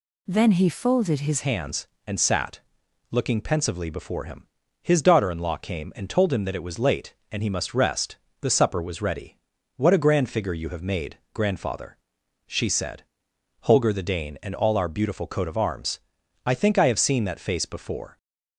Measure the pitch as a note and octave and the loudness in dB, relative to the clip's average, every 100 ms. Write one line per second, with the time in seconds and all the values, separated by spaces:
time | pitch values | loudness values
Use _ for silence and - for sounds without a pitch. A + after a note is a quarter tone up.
0 | _ _ - F#3+ A3+ F3 F#3 - B3 B3+ | _ _ -2 4 6 6 4 2 0 2
1 | F#3 C#3+ C#3+ D3 C#3+ G2+ C#2 - - _ | 2 0 0 -2 -2 -2 -4 -8 -10 _
2 | - G2+ - F#2 - - _ _ _ _ | -8 -2 2 0 0 -12 _ _ _ _
3 | _ A#2+ - A2 - D#3 - F2+ E2+ E2 | _ -2 0 -2 0 0 0 -2 -4 -6
4 | - E2+ D#2 - _ _ _ _ - F3 | -6 -6 -6 -12 _ _ _ _ 0 4
5 | D#3+ D#3+ G2 E2+ E2+ D#2 - E2+ D#2 - | 6 6 4 -2 -2 -4 -6 -8 -8 -10
6 | F#2+ - F#3 B2 F#2+ F#2 E2+ E2+ C3 E2+ | -2 2 2 2 -2 -4 -8 -2 0 0
7 | - _ _ G#2 G#2 F#2+ - B2 G2+ - | -4 _ _ -4 -2 -2 -2 0 0 0
8 | - - _ _ C3 - C3 F2+ E2+ E2+ | -8 -12 _ _ -2 2 2 2 -4 -4
9 | G2 D#2 - _ _ _ _ - C#3+ F#3 | -2 -4 -8 _ _ _ _ 0 4 4
10 | D3 D3+ B2+ A2+ G2 E2+ D#2 E2+ F2+ F#2+ | 4 2 2 -2 -4 -4 -6 -6 -4 -4
11 | C#2+ - _ - G#2 F#2 D2+ A#1 A#1+ _ | -4 -12 _ -2 -2 -2 -6 -6 -10 _
12 | _ _ _ _ _ - A2 - D2 G1+ | _ _ _ _ _ -2 -2 -2 -4 -8
13 | _ _ _ _ _ _ - A#2 A2+ G2 | _ _ _ _ _ _ 4 6 6 0
14 | F2+ F2+ D2 D2 G2+ F#2+ G#2+ G#2+ F2 E2 | -2 -2 -4 -8 -8 0 2 2 0 0
15 | G#2 - E2+ - E2+ G#2 G2 B1 - - | -2 -2 -6 -4 -2 -2 -2 -2 -8 -10
16 | _ _ _ _ - C3 G#3 G3+ D3+ G#2+ | _ _ _ _ -4 0 2 4 2 2
17 | - C3 G2+ - - F2 - E2+ - D2 | 0 0 0 -4 -4 -4 -4 -10 -8 -8
18 | G#1+ - _ _ _ | -8 -16 _ _ _